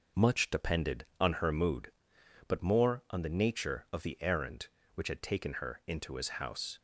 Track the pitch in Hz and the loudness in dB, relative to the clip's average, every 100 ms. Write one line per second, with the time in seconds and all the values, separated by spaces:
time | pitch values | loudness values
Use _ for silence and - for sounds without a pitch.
0 | _ - 107 - - - - 85 76 60 | _ 4 4 4 0 -2 2 2 2 -4
1 | - _ 92 82 82 76 85 64 - _ | -8 _ 2 4 2 2 2 0 -8 _
2 | _ _ - - - - 90 110 123 123 | _ _ -20 -20 -4 -2 4 4 4 0
3 | _ 92 80 87 113 - 76 65 - 85 | _ -4 -2 2 0 0 -4 -6 -6 -6
4 | 85 - 82 85 64 60 - _ _ - | -6 -4 0 0 -2 -8 -16 _ _ -8
5 | - 78 - 98 78 - 65 58 - 80 | -6 -6 -2 -2 -2 -6 -6 -8 -6 -6
6 | - 65 - - 65 - - - | -6 -8 -6 -6 -8 -6 -10 -10